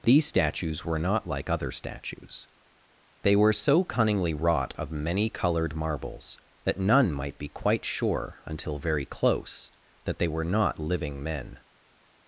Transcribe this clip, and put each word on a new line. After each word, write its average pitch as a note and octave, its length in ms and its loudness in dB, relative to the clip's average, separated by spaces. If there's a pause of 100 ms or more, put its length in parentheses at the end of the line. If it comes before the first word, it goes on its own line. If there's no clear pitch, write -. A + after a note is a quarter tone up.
These C#3 220 6
statues D#2+ 580 0
were E2 140 0
not F#2 300 0
like C#2+ 220 -4
other D#2 220 0
statues, - 760 -8 (760)
they G2+ 120 4
were G#2+ 180 6
so D3+ 300 4
cunningly G#2+ 500 0
wrought D2+ 460 0
of D2+ 100 -4
many E2 400 -2
coloured E2 460 0
marbles D2 640 -4 (240)
that - 160 -2
none G#2 320 4
might C#2+ 260 -4
be D2 120 -6
quite - 360 0
sure D#2 640 -2
until D#2 320 -4
very D2+ 260 0
close - 680 -2 (340)
that E2+ 120 -2
they F2 100 2
were D#2+ 180 -2
not F#2 340 0
living D#2 420 -2
men. C#2+ 400 -6 (680)